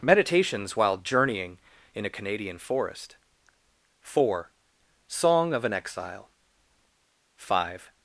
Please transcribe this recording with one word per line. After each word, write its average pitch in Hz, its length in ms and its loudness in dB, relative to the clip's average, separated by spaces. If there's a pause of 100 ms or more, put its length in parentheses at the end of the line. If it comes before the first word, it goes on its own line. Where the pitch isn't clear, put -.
Meditations 170 720 4
while 101 220 4
Journeying 95 640 0 (360)
in 107 100 -6
a 98 60 -4
Canadian 101 480 -6
Forest; - 580 -6 (880)
four. 104 480 0 (580)
Song 170 460 2
of 120 100 -2
an 113 80 0
Exile; 92 560 -8 (1040)
five. 90 560 -4 (140)